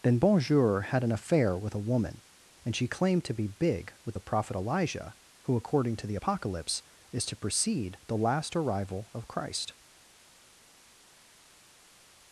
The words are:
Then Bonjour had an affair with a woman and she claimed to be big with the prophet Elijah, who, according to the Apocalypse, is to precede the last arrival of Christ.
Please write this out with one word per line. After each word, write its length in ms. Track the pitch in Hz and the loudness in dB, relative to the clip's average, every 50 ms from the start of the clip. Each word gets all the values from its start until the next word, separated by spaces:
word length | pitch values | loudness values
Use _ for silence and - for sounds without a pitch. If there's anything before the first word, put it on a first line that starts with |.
| - | 6
Then 140 | 123 123 | 4 6
Bonjour 640 | 120 139 196 214 175 123 - 147 143 127 110 98 95 98 - | 6 6 6 6 4 4 4 4 6 6 6 4 2 0 0
had 140 | - 127 120 | 0 0 2
an 80 | 113 | 0
affair 460 | 113 107 - - 175 156 123 101 90 | 0 -2 0 2 2 4 4 4 2
with 180 | 90 104 107 - | 0 -2 -4 -4
a 100 | 107 101 | -4 -2
woman 360 | 110 127 123 98 80 - - - - - - - - - - - | 0 2 2 0 0 -4 -12 -18 -20 -20 -20 -20 -20 -20 -8 -6
and 120 | 123 113 | -4 -2
she 120 | - 127 | -2 -2
claimed 360 | 120 - - 180 190 185 170 - | -2 0 0 2 2 2 2 0
to 80 | - 117 | -2 -4
be 140 | 110 107 | -2 -4
big 440 | 101 98 - 165 170 120 85 - - - - - | -4 -2 0 0 0 0 0 -6 -10 -16 -12 -12
with 80 | 117 | -10
the 60 | - - | -10 -10
prophet 380 | - - - 107 107 - 104 | -6 -2 -2 0 0 -2 -4
Elijah, 580 | 98 92 113 143 196 185 - - - - - - - - - - - | -4 -2 -2 0 0 -2 -2 -4 -8 -10 -10 -16 -20 -20 -20 -20 -10
who, 120 | - - 127 | -2 0 0
according 400 | 113 - - - 143 123 120 113 | 0 0 2 2 2 2 2 -2
to 120 | - - | -4 -4
the 100 | 104 104 | -4 -4
Apocalypse, 720 | 95 - 196 202 185 - 107 92 82 80 - - - - - - - - - | -2 0 -2 -2 -2 -2 -4 -4 -4 -4 -6 -6 -6 -8 -14 -20 -20 -18 -8
is 140 | - 123 - | -6 -6 -4
to 100 | - - | -4 -6
precede 640 | - - 107 - - - 220 226 151 104 90 95 - - | -6 -6 -2 -2 0 0 0 -2 -2 -2 -4 -8 -12 -6
the 100 | - 113 | -4 -2
last 380 | 107 110 113 131 156 151 - - | 0 2 2 2 0 -2 -4 -4
arrival 540 | 170 156 127 98 98 98 95 98 95 110 - - | -2 -2 0 -2 -2 -2 -4 -6 -8 -8 -10 -12
of 140 | 117 113 | -12 -12
Christ. 480 | - - - - - - - - - - - - - - - - - - - - - - - - - - - - - - - - - - - - - - - - - - - - - - - - - - - - - - - - - - - - - | -8 -8 -8 -8 -6 -6 -8 -8 -8 -12 -18 -20 -20 -20 -20 -20 -20 -20 -20 -20 -20 -20 -20 -20 -20 -20 -20 -20 -20 -20 -20 -20 -20 -20 -20 -20 -20 -20 -20 -20 -20 -20 -20 -20 -20 -20 -20 -20 -20 -20 -20 -20 -20 -20 -20 -20 -20 -20 -20 -20 -20